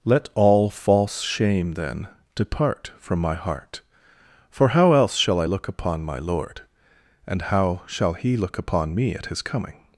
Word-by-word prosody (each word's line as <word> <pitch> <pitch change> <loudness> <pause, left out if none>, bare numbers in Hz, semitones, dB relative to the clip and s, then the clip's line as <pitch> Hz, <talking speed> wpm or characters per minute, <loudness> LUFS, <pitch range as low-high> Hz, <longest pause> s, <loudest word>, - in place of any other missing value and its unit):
Let 125 +6 +2
all 105 0 +5
false 100 0 +2
shame, 95 -6 0
then, - - -7 0.3
depart - - -2
from 90 - -4
my 80 -2 -1
heart, 85 - -8 0.7
for 135 -1 +3
how 175 +2 +7
else 135 -7 +4
shall 90 - +3
I 80 - +1
look 95 +4 -3
upon 80 -2 -5
my 75 -5 -7
Lord, 85 0 -5 0.7
and 95 -1 -4
how 90 -2 0
shall 85 - -1
He 125 +8 -1
look 95 -4 -4
upon 80 -1 -2
me 120 +2 0
at - - -10
His - - -5
coming? - - -7
95 Hz, 170 wpm, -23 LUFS, 85-105 Hz, 0.7 s, how